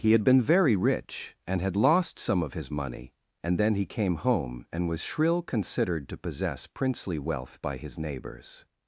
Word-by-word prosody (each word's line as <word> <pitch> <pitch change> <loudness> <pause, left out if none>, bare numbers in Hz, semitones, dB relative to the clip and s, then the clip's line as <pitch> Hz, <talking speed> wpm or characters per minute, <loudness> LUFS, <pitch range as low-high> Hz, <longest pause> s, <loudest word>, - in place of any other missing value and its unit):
He 110 0 +5
had 115 -1 +5
been 130 +2 +7
very 155 - +5
rich 95 - -1
and 95 -1 -1
had 95 0 -1
lost 160 - +4
some 95 -3 +1
of 75 -5 -5
his - - -6
money, 70 -3 -5 0.3
and 85 +1 0
then 105 0 +4
he 100 0 0
came 100 -6 -1
home 75 - -1
and 85 +1 -1
was 85 0 -3
shrill 165 +3 +1
considered 90 - -1
to - - -8
possess - - -4
princely 120 - -2
wealth 70 -4 -5
by 70 -1 -3
his 65 0 -10
neighbors. 75 -4 -8
90 Hz, 190 wpm, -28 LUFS, 75-115 Hz, 0.3 s, been